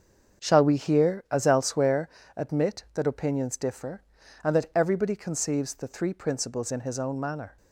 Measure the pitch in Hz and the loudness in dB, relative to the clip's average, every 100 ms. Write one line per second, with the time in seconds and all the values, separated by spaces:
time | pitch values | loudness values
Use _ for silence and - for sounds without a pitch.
0 | _ _ _ _ - 156 143 143 - 151 | _ _ _ _ 4 6 6 2 2 4
1 | 160 190 _ 143 147 135 - - 135 135 | 4 0 _ 0 4 4 2 0 2 2
2 | 165 - - - 143 147 170 - - - | -2 -14 -16 -10 -4 -2 -2 -4 -10 -4
3 | 143 131 151 139 127 - 131 - 127 185 | -4 -2 -4 -2 -4 -4 -6 -6 -12 -12
4 | _ _ - - 156 156 151 170 165 190 | _ _ -20 -6 0 0 2 0 2 0
5 | 202 202 - 151 - 143 135 - 143 - | -2 -4 -6 -6 -2 -2 -2 -8 -12 -4
6 | 170 190 - 135 120 123 120 123 127 123 | -6 -4 -4 -4 -4 -6 -6 -6 -6 -6
7 | 131 135 139 151 104 _ _ | -6 -6 -6 -8 -12 _ _